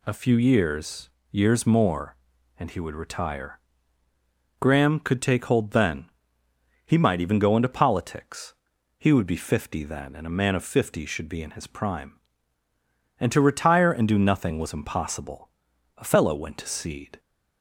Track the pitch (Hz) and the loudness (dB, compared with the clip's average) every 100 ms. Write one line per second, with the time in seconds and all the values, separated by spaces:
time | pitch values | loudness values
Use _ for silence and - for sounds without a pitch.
0 | - 101 127 117 123 123 85 76 - - | -6 -4 2 4 6 4 2 -4 -8 -14
1 | - _ _ 101 101 117 - 113 104 73 | -18 _ _ 0 2 2 4 4 2 0
2 | 73 _ _ _ _ _ 85 - 80 78 | -8 _ _ _ _ _ -10 -8 -8 -8
3 | 80 - 82 71 69 - _ _ _ _ | -10 -6 -6 -6 -12 -18 _ _ _ _
4 | _ _ _ _ _ _ 131 139 147 156 | _ _ _ _ _ _ 2 4 4 0
5 | - - - 123 - 120 107 117 95 71 | -2 -2 0 -2 2 0 2 2 2 -2
6 | - _ _ _ _ _ _ _ _ 165 | -14 _ _ _ _ _ _ _ _ 2
7 | 117 90 87 107 101 113 127 - 139 95 | 2 0 0 2 4 4 0 2 2 2
8 | - - _ - - _ _ _ _ _ | -4 -16 _ -18 -18 _ _ _ _ _
9 | 160 139 92 85 - 117 - 82 73 73 | 4 4 4 -4 -2 -2 -2 -10 -8 -10
10 | 67 78 80 87 101 92 - 135 - 82 | -12 -12 -6 0 0 0 0 -2 -2 -8
11 | 73 - 80 82 78 - - - 104 82 | -10 -10 -8 -8 -10 -14 -18 -6 -6 -6
12 | 71 _ _ _ _ _ _ _ _ _ | -10 _ _ _ _ _ _ _ _ _
13 | _ _ 127 147 143 139 170 175 175 123 | _ _ 0 4 4 4 4 4 4 2
14 | 110 107 98 95 87 80 80 78 73 90 | 2 4 4 2 -2 -4 -6 -8 -6 -6
15 | 82 - 71 71 - _ _ _ _ _ | -4 -8 -10 -16 -18 _ _ _ _ _
16 | 120 214 110 73 80 - - - 85 71 | 2 2 2 -2 -8 -12 -10 -8 -8 -10
17 | 71 - _ _ _ _ | -14 -20 _ _ _ _